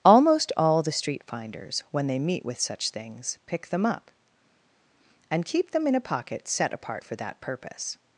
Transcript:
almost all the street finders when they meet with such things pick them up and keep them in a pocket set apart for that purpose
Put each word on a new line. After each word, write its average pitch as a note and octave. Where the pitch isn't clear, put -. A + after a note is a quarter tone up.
almost D4+
all D#3+
the D#3
street -
finders A2
when C#3+
they C3
meet E3
with A#2+
such -
things A2+
pick -
them F#3
up -
and E3
keep F4
them D#4
in C4
a B3
pocket -
set -
apart -
for -
that G#2+
purpose -